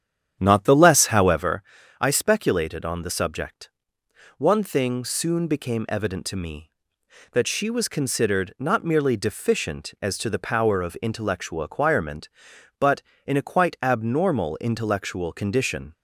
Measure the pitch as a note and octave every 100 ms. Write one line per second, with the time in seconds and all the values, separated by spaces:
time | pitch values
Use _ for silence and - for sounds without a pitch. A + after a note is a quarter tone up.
0 | _ _ _ _ F#2+ G2+ - C#3+ E3+ C#3+
1 | - A2 F#2 D#2+ F2 F#2 _ - - _
2 | C3 C#3 - G#3+ - F#2 D#2+ D#2+ E2 E2+
3 | E2+ - E2+ D#2 D#2 _ - _ _ _
4 | _ _ - _ D3 G#3+ G3+ D3 B2+ B2
5 | B2 - E3 E3+ E3 D3 B2+ A2+ A2 G#2
6 | G2+ F#2 - F#2+ E2 D2+ D#2+ _ _ _
7 | _ - - B2 A#2 - G#3+ A#3+ - -
8 | C3 - A2 G2 F#2 - C#3 G#3+ E3 D#3
9 | C#3+ A2 G#2+ - - A3+ - C#2+ - -
10 | G#2 - A#2 F#2+ - A#2 A2+ G2 F2 -
11 | A2+ A2 G#2 F#2 - D#2+ D2 - D3+ C3+
12 | D2+ D2+ - _ - - _ _ C#3 C#3
13 | _ _ - C#3 - F#3 F3 - C3 A#2+
14 | A2+ C3+ F#3+ C3 D#2 D#2 A#2 A2+ A2 G2
15 | - F#2 E2+ - G2+ A#2+ B2 D2 C#2 _